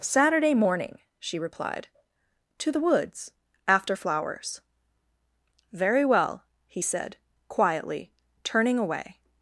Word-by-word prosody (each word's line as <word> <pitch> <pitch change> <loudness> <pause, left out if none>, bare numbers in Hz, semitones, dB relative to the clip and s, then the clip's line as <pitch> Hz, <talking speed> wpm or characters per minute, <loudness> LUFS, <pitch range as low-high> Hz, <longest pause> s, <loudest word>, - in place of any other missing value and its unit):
"Saturday 305 +2 +5
morning," 200 -7 +1 0.2
she 175 - -5
replied; 165 0 -6 0.7
"to 310 - -1
the 310 - 0
woods, 335 +2 0 0.4
after 195 +1 +4
flowers." 155 -5 -4 1.1
"Very 220 +10 +3
well," 260 - +2 0.2
he - - -9
said, - - -2 0.3
quietly, - - -1 0.3
turning 240 +2 +2
away. 185 -9 -4
225 Hz, 100 wpm, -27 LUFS, 190-285 Hz, 1.1 s, Saturday